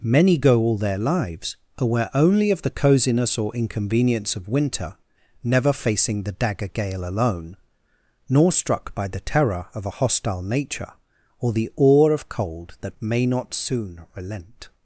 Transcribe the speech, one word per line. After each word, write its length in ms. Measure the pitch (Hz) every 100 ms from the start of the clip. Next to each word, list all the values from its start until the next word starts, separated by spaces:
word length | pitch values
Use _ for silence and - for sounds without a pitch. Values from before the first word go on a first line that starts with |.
Many 360 | 113 131 190 165
go 200 | 139 120
all 160 | 113 107
their 200 | 104 98
lives, 600 | 117 180 98 82 - - _ -
aware 320 | 123 117 113
only 340 | 135 165 208 208
of 140 | 190
the 80 | 131
coziness 680 | - 143 139 131 120 120 -
or 180 | 104
inconvenience 800 | 120 113 110 101 113 123 117 104
of 120 | 107 92
winter, 500 | 135 147 - 80 - _ _ _ _
never 280 | 120 127 127
facing 520 | 139 120 107 - 104
the 80 | 98
dagger 380 | 92 113 101 98
gale 380 | - 101 95 90
alone, 480 | 98 120 87 82 - _ _ _ _ _ _ -
nor 240 | 131 180
struck 440 | - - 120 -
by 120 | - 98
the 120 | 92
terror 480 | - 151 131 87 -
of 100 | 110
a 60 | 95 -
hostile 400 | 127 - 117 90
Nature 520 | 95 127 139 - 92 - _ _ _ _
or 140 | 120
the 160 | 110 110
awe 340 | - 139 143 156
of 200 | 151 -
cold 480 | - 92 82 85 -
that 180 | 95 -
may 280 | 110 120 123
not 260 | 127 120
soon 480 | - - 123 101 82 82
relent. 540 | - 92 104 82 - - _